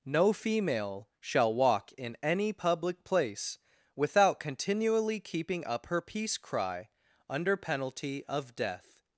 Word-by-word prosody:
No 170 +10 +5
Female 110 - -1
shall 110 -1 +3
walk 120 -5 +3
in 120 -3 -9
any 185 +8 +2
public 175 0 -1
place 115 - 0 0.4
without 180 +5 +5
continually 220 - 0
keeping 170 -2 -4
up 120 0 -4
her 175 0 0
Peace 215 +3 -2
cry, 90 -1 -4 0.4
under 195 +3 +1
penalty 140 -3 -4
of 135 -4 -5
death. 90 - -6
165 Hz, 125 wpm, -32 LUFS, 125-195 Hz, 0.4 s, No